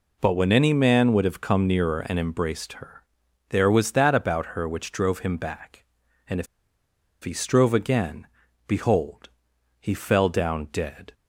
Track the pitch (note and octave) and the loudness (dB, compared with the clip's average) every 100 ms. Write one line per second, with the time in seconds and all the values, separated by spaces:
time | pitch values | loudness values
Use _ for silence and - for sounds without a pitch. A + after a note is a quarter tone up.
0 | _ _ G2 F2+ F#2 A2+ D3+ D3 C3 B2 | _ _ 0 2 2 4 4 2 4 4
1 | B2 G#2+ F#2+ - - G2 F#2+ F2+ E2+ D#2 | 4 4 0 -4 -2 0 2 2 0 -2
2 | - F2+ E2 E2 D#2+ D#2 - - - - | -4 -4 -4 -4 -6 -6 -12 -16 -18 -20
3 | _ _ _ _ _ G2 G2 A2 A2 C3+ | _ _ _ _ _ 0 4 4 2 2
4 | C#3+ C3+ G2 E2 - - E2 E2 - - | 2 2 -2 -4 -6 -8 -6 -6 -8 -2
5 | F#2+ F#2 F#2 F2 D#2+ D2 - - _ _ | -2 -2 -4 -6 -8 -10 -18 -20 _ _
6 | _ _ _ F2+ - _ _ _ _ _ | _ _ _ -8 -8 _ _ _ _ _
7 | _ _ - D#2+ - B2+ B2+ A2+ G2+ B2+ | _ _ -12 -10 0 2 4 2 0 -2
8 | E2 D#2 - _ _ _ - G2+ A#2+ F#2+ | -2 -8 -18 _ _ _ -4 -2 2 0
9 | D2 - - _ _ _ _ _ - F#2+ | 0 -14 -20 _ _ _ _ _ -6 -6
10 | - G2+ F#2+ E2+ E2 D#2+ D2+ - D2+ - | 0 2 2 0 -2 -4 -6 -6 -8 -10
11 | F2 _ | -20 _